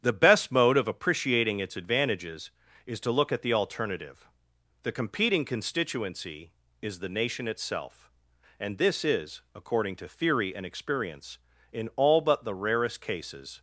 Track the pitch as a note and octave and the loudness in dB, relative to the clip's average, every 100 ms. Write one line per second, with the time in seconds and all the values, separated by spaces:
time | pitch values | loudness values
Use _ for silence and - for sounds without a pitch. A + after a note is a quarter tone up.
0 | B2 G#2 E3 G3+ - B2+ A#2+ C3+ A#2+ - | 0 6 8 8 6 6 6 6 2 -2
1 | - E3 C3+ A#2+ A2+ G2+ F#2+ G2+ F2 B2 | -2 0 2 2 2 0 -4 -8 -2 0
2 | C#3 F#2+ E2+ D#2+ - _ _ - - A2+ | 2 -2 -6 -12 -16 _ _ -20 -10 -6
3 | B2 B2 D3 B2+ B2 A2+ G2 - A2 F2 | 0 2 2 0 2 0 0 -4 -4 -4
4 | D2 C#2 - _ _ _ _ _ A#2+ B2 | -8 -16 -20 _ _ _ _ _ -8 -4
5 | A2+ - A#3 F#3 C3 A#2 - E3 E3 C3 | -6 0 0 2 0 -4 -2 -4 -2 -4
6 | G2+ F2 F2 D#2 E2 _ _ _ A2 F2+ | -6 -6 -12 -12 -18 _ _ _ -10 -8
7 | F#2 G2 A#2 - A#2+ G#2+ - F2+ C#2 - | -6 -2 -4 -4 -6 -6 -6 -6 -6 -18
8 | _ _ _ _ _ _ G#2 F#2+ F#3+ - | _ _ _ _ _ _ -6 2 0 2
9 | D#3+ A2 D#2 - _ - - A#2 G2+ F#2 | 0 0 -2 -14 _ -20 -2 -2 -2 -6
10 | F2 - E3 C3 F#2+ G2 F#2 - - C#3 | -12 -4 0 0 0 -4 -10 -10 -4 -4
11 | F#2+ D2 - - _ _ _ A#2 A2+ - | -4 -8 -16 -18 _ _ _ -8 -6 2
12 | C#3+ D#3+ D3+ C#3+ A#2 F#2+ G#2 A2+ A#2+ - | 6 6 4 0 0 -2 0 2 0 -4
13 | - F2+ - C#2+ C2+ - | -6 -6 -8 -14 -16 -16